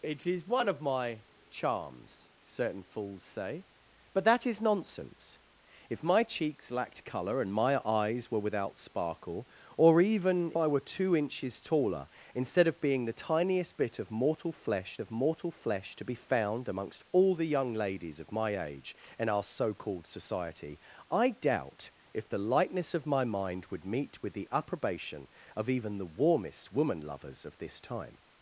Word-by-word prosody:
It 150 -1 -5
is 180 -1 -1
one 245 -1 +3
of 185 -7 +1
my 125 -5 -1 0.3
charms, 60 -1 -4
certain 95 - -3
fools 100 0 -9
say, - - -6 0.5
but 195 - +2
that 230 +3 +6
is 225 -4 +2
nonsense. 210 -6 -1 0.5
If - - -4
my 180 +7 +6
cheeks 160 - -2
lacked 125 0 -4
color - - -2
and 95 - -1
my 130 +6 +4
eyes 110 +3 +1
were 110 - +2
without 105 -1 -2
sparkle, - - -4 0.3
or 165 +1 +10
even 185 -4 +3
I 165 -1 +4
were 145 -2 +3
two 190 +1 +2
inches 135 -5 -1
taller 130 - +1 0.3
instead 130 +8 +6
of 165 0 +1
being 135 -6 +2
the 115 - -4
tiniest 175 +2 +1
bit 115 - 0
of - - -6
mortal 155 +8 +1
flesh 95 -9 -3
of - - -7
mortal 160 +8 0
flesh 95 -9 -4
to - - -8
be 125 - -4
found 115 +1 0
amongst 95 0 -6
all 185 +1 +7
the 165 -2 -1
young 135 -5 +1
ladies 95 -7 -4
of 80 - -14
my 110 -1 0
age 70 -7 -6 0.2
in 115 -1 0
our 100 -1 +2
so 105 - 0
called 95 -4 -7
society, 75 0 -4 0.3
I 250 +3 +4
doubt - - -1 0.2
if - - -6
the - - -2
lightness 175 - +2
of 160 -3 -2
my 135 -2 +3
mind 95 -5 -3
would - - -8
meet 125 +8 -3
with - - -5
the - - -7
approbation - - -3 0.3
of 110 +3 -3
even 110 -6 -1
the 95 - -5
warmest 150 - +2
woman 145 - +1
lovers 70 -2 -5
of - - -13
this - - -2
time. - - -8
130 Hz, 170 wpm, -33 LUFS, 105-165 Hz, 0.5 s, or